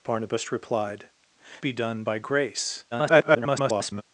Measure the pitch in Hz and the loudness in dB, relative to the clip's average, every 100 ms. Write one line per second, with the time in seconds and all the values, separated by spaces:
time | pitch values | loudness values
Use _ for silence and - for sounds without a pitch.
0 | - 113 110 113 - 120 - 117 104 101 | -2 -4 -2 -4 -4 -6 -2 -4 -2 -8
1 | - _ _ _ - - 147 120 113 113 | -16 _ _ _ -20 -6 -6 -2 -2 -2
2 | 110 110 - 143 131 - - - - 120 | -4 -4 0 0 0 -4 -8 -8 -8 -2
3 | 147 160 151 143 120 135 135 104 - 101 | 6 6 8 2 4 0 2 0 -2 -8
4 | - | -10